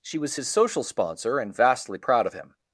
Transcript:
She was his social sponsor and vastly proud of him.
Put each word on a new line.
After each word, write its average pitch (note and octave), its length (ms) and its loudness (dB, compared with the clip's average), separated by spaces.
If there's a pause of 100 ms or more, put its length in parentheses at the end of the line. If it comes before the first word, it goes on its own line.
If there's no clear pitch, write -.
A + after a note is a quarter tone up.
She - 160 -8
was D3 200 -4
his C3 140 -6
social G#3+ 360 2
sponsor G#2 540 -2
and G#2 160 -6
vastly A#2 440 2
proud A2+ 300 2
of - 80 -4
him. - 220 -16 (200)